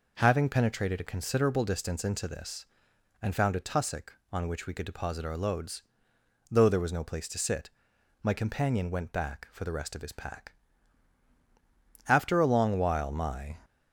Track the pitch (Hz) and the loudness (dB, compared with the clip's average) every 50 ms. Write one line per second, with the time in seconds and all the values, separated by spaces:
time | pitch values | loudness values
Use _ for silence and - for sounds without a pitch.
0 | _ _ _ - 117 120 123 143 143 135 - 127 120 110 - - 101 95 92 90 | _ _ _ 4 4 6 6 6 2 2 2 2 2 2 2 0 -2 -2 -2 -2
1 | - - - 92 - - - 131 139 139 131 135 117 98 95 - - - 87 - | -4 -6 -6 -6 -4 -2 0 2 2 2 2 0 0 0 -2 -2 -2 -4 -4 -2
2 | - 101 101 - - 85 - 80 - - - - - _ _ _ _ _ _ _ | -2 -2 -2 -2 -4 -6 -8 -8 -10 -12 -12 -12 -14 _ _ _ _ _ _ _
3 | _ _ _ _ - 98 90 - 104 101 90 90 - - - 151 135 - - 76 | _ _ _ _ -4 -2 2 2 2 2 2 -2 -4 -2 -2 -2 -2 -2 -8 -8
4 | - - - _ _ _ - 90 87 85 85 - - - 87 - 87 98 - - | -12 -14 -20 _ _ _ -4 -4 -2 -2 -4 -6 -8 -8 -8 -6 -8 -8 -6 -6
5 | 92 85 82 80 80 80 80 82 95 104 92 82 85 85 - - _ _ _ _ | -6 -4 -4 -4 -6 -6 -4 -2 -2 -2 -2 -2 -6 -8 -12 -14 _ _ _ _
6 | _ _ _ _ _ _ _ _ _ _ 113 117 113 107 95 92 87 82 87 85 | _ _ _ _ _ _ _ _ _ _ 6 6 8 8 6 4 0 0 -2 -4
7 | 78 - - 80 - - - - - - 104 - - - _ _ _ _ _ _ | -4 -4 -6 -8 -8 -8 -6 -6 -2 -2 -2 -4 -6 -14 _ _ _ _ _ _
8 | _ _ _ _ - 110 101 - 113 110 - - 143 139 127 104 90 87 90 90 | _ _ _ _ -2 -2 0 0 -2 -4 -2 -2 0 2 2 0 0 0 -2 -4
9 | 85 80 - 92 80 71 69 - - - - - 87 87 82 76 71 - - 78 | -4 -4 -4 -4 -4 -4 -6 -12 -16 -20 -10 -8 -6 -4 -4 -6 -6 -8 -10 -10
10 | 73 73 - - - - - - _ - _ _ _ _ _ _ _ _ _ _ | -12 -12 -12 -12 -12 -12 -12 -12 _ -20 _ _ _ _ _ _ _ _ _ _
11 | _ _ _ _ _ _ _ _ _ _ _ _ _ _ _ _ _ _ _ - | _ _ _ _ _ _ _ _ _ _ _ _ _ _ _ _ _ _ _ -14
12 | _ - 127 147 - - 180 175 165 135 120 117 113 110 101 92 90 87 82 76 | _ 4 4 4 4 2 4 4 6 6 6 6 4 4 4 4 4 4 2 2
13 | 73 69 71 78 80 73 64 67 71 73 76 - - _ _ _ _ _ | 0 -2 -2 -2 -2 -2 -4 -6 -10 -10 -12 -12 -16 _ _ _ _ _